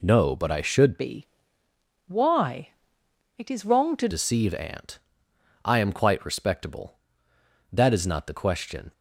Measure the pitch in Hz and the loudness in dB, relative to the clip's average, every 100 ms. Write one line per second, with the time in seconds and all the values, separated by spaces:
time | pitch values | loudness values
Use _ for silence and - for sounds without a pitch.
0 | 90 113 71 65 80 76 - - 135 - | 6 4 4 0 -2 -2 -2 4 4 4
1 | 127 113 - _ _ _ _ _ _ _ | -8 -10 -16 _ _ _ _ _ _ _
2 | - 196 285 330 147 123 - _ _ _ | -8 0 2 2 0 -6 -14 _ _ _
3 | _ _ _ - 233 254 208 247 320 311 | _ _ _ -18 -10 -8 2 2 4 0
4 | 233 82 - 120 104 82 80 - - - | -2 -2 0 0 0 -2 -8 -12 -16 -20
5 | _ _ _ _ _ _ - 117 101 - | _ _ _ _ _ _ 0 2 2 2
6 | 107 98 85 - 101 - - 55 - _ | 2 2 -4 -4 -2 -4 -8 -12 -14 _
7 | _ _ _ _ _ _ _ 98 127 107 | _ _ _ _ _ _ _ 2 4 2
8 | 87 76 - 78 98 85 - 78 - _ | 0 -4 -6 -4 -2 -2 -6 -12 -14 _